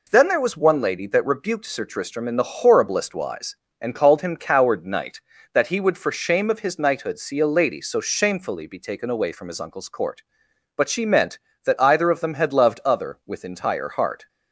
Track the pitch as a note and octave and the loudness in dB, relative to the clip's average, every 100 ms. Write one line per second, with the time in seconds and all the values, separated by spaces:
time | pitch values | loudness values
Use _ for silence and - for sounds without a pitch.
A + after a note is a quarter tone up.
0 | _ G#3+ E4 F4 B3 D#3 D#3 D3+ G#2 F#2 | _ 4 4 2 -2 2 4 4 0 -4
1 | G2+ B2 B2 C3+ G#3 A3+ - - G#2 - | 0 0 0 -4 -4 -6 -8 -10 -6 -6
2 | F#2 A2+ A#2+ A#2+ A#2+ - B3 G3+ G#2 F#2 | -6 -8 -4 -2 -4 2 6 6 6 -2
3 | - E2+ C2+ A1+ - - _ _ B2 A#2+ | -4 -8 -8 -8 -12 -16 _ _ -10 4
4 | D3 D3+ F3+ - - C#3+ B2+ G2+ F2 F#2+ | 6 6 2 -8 2 4 4 2 -2 -6
5 | C2 - _ _ _ C3 A#2 F#3+ F#3+ - | -6 -16 _ _ _ 0 0 0 -2 -2
6 | D3+ - - F3 G#3 A3 F#3+ - D3 C3+ | -6 -4 -2 0 0 -4 -6 -2 0 0
7 | G#2 F2 - C#3 D3+ D#3 D3 D2+ - A#2 | -6 -8 -8 -2 0 2 0 -2 -6 -6
8 | - B2 G#3 F#3+ F#3 F2 D#2+ F#2 - G2+ | -4 -2 0 -2 -6 -10 -10 -12 -10 -8
9 | A#2+ A#2 F2+ E2 F2 E2+ E2 F#2+ - - | -6 -2 -4 -6 -12 -10 -12 -12 -16 -6
10 | E2+ - _ _ _ _ _ - - - | -6 -6 _ _ _ _ _ -6 -4 -2
11 | A3 F3 F2 - _ _ - B2+ C3+ D#3 | 2 2 2 -6 _ _ -2 2 4 4
12 | E3+ D#3+ D#3+ D3 D#3 C#3 A#2+ G#2 C#3 A#2 | 2 0 -4 -2 0 4 4 2 -2 0
13 | C#2+ C#2+ - G2+ F#2 F2+ B2+ D#2+ D2 - | -2 -12 -12 -10 -10 -6 -4 -4 -6 -2
14 | F2 - - _ _ | -4 -4 -18 _ _